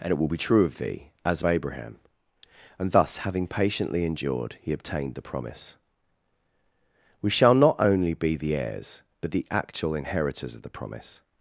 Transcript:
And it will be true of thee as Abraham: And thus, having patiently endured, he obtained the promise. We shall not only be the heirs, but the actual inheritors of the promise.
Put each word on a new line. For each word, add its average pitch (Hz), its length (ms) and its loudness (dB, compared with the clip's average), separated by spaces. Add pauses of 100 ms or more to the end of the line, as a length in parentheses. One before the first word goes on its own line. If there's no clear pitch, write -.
And 85 100 -4
it 85 60 2
will 78 100 0
be 80 100 -2
true 107 280 4
of 76 120 -6
thee 50 340 -8 (120)
as 87 200 0
Abraham: 67 540 -2 (800)
And 92 140 -4
thus, 90 260 4
having 92 280 -2
patiently 98 580 0
endured, 67 560 -2
he 78 120 -4
obtained 71 420 -4
the 65 80 -10
promise. - 540 -10 (1400)
We 104 100 2
shall 123 240 8
not 143 240 6
only 95 360 2
be 80 220 0
the 76 200 -2
heirs, 53 460 -8 (180)
but 82 100 -6
the 87 200 -2
actual - 440 -4
inheritors 69 600 -4
of 55 80 -16
the 62 60 -14
promise. - 540 -14 (180)